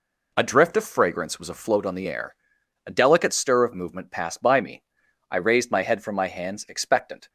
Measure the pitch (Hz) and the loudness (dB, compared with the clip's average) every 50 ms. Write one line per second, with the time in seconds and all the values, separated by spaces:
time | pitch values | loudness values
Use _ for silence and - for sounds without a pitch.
0 | _ _ _ _ _ _ _ 110 113 104 107 131 165 170 - 220 - - - 131 | _ _ _ _ _ _ _ -2 -2 2 4 4 4 4 2 -4 -4 -2 0 2
1 | 107 90 80 85 82 76 - - 87 82 82 - - 110 107 104 98 98 90 92 | 2 2 2 -4 -6 -6 -8 -12 -10 -14 -14 -10 -2 0 0 0 0 -2 -6 -6
2 | 92 85 69 57 58 - _ _ _ _ _ _ _ _ _ _ _ - 92 120 | -6 -6 -6 -8 -10 -12 _ _ _ _ _ _ _ _ _ _ _ -6 0 2
3 | 123 135 160 170 - - - - - 143 127 123 120 113 - 90 90 85 87 95 | 6 6 6 4 4 -2 -2 -2 0 2 2 2 2 0 -2 -8 -10 -8 -10 -12
4 | 90 _ - 92 85 82 - - - 120 135 131 98 69 - - _ _ _ _ | -14 _ -8 -8 -6 -6 -8 0 2 4 4 4 0 -4 -12 -20 _ _ _ _
5 | _ _ _ _ _ _ - 92 87 110 120 123 110 - 110 95 92 - 117 101 | _ _ _ _ _ _ -4 -2 2 2 2 2 2 0 -2 -2 0 0 -2 -2
6 | - 110 104 98 95 90 92 95 87 92 104 107 - - - - - _ 131 120 | -2 -6 -4 -4 -4 -4 -4 -8 -8 -8 -8 -10 -14 -12 -10 -10 0 _ 0 0
7 | - _ - - - _ | 0 _ -18 -18 -18 _